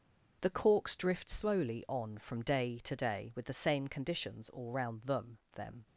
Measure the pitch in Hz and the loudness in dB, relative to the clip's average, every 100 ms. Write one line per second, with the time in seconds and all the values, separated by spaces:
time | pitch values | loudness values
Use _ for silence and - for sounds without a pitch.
0 | _ _ _ - 185 - 220 208 - - | _ _ _ -2 0 4 6 6 4 0
1 | 180 180 - - 214 196 131 113 - 131 | 0 0 4 4 4 2 2 -2 -4 -4
2 | 110 107 - 117 117 139 123 120 - 139 | -4 -8 -6 -4 2 2 2 -2 -4 0
3 | 123 101 110 120 - - 165 143 135 - | 0 0 -4 -8 -4 0 2 2 0 -4
4 | 135 170 - 110 - - 120 131 120 113 | -2 -2 -4 -8 -12 -8 -4 -2 -2 -4
5 | 127 131 113 113 _ - 107 117 107 | -2 -2 -2 -16 _ -12 -10 -12 -18